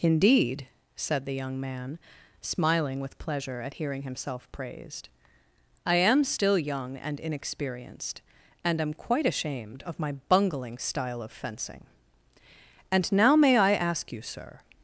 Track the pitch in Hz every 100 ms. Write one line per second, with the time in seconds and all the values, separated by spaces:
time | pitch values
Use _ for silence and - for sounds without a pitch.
0 | 165 160 196 262 120 139 131 _ _ -
1 | - 143 139 135 131 131 135 127 127 165
2 | - - - _ - - 160 165 147 135
3 | 135 - - 147 135 123 123 - 151 135
4 | 139 127 - 127 _ - 127 117 117 -
5 | - _ _ _ _ _ _ _ - 175
6 | 185 269 277 - 196 196 147 139 127 135
7 | 147 143 160 147 - - 139 123 123 -
8 | - - _ _ _ _ 175 165 151 156
9 | - 254 277 - 151 135 107 123 - 160
10 | 151 139 _ 185 202 147 123 120 - -
11 | 127 120 113 - 127 107 - - - _
12 | _ _ _ _ _ - - _ _ 185
13 | 180 196 226 311 285 247 196 208 170 165
14 | - 113 - - - - _ _